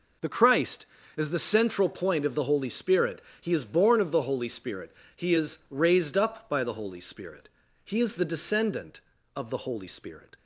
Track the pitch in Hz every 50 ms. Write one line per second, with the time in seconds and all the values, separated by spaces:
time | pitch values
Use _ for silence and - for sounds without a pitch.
0 | _ _ _ _ - 151 - - 220 254 247 180 123 - - - - _ _ _
1 | - - - - 156 147 165 160 - - 202 214 233 226 - - 196 180 190 -
2 | 180 190 180 151 143 143 123 147 131 131 147 143 135 123 - - - - 185 180
3 | 139 110 92 - - - - - - 170 175 151 123 101 110 165 196 226 240 233
4 | 196 156 147 160 127 127 139 127 120 117 - - - 127 104 95 85 - _ -
5 | - - _ - 190 180 170 165 156 147 - - _ _ 143 135 160 170 180 185
6 | 165 143 135 196 208 - - - - _ 147 139 127 117 107 110 107 98 92 87
7 | - - - - 95 85 76 71 _ - _ _ _ _ _ _ _ - 196 226
8 | 240 208 - 170 180 151 170 - - - 208 214 226 220 143 113 87 80 - -
9 | _ _ _ _ _ _ _ 139 127 113 131 123 - 131 120 107 95 - - -
10 | - 92 80 - - _ - _ _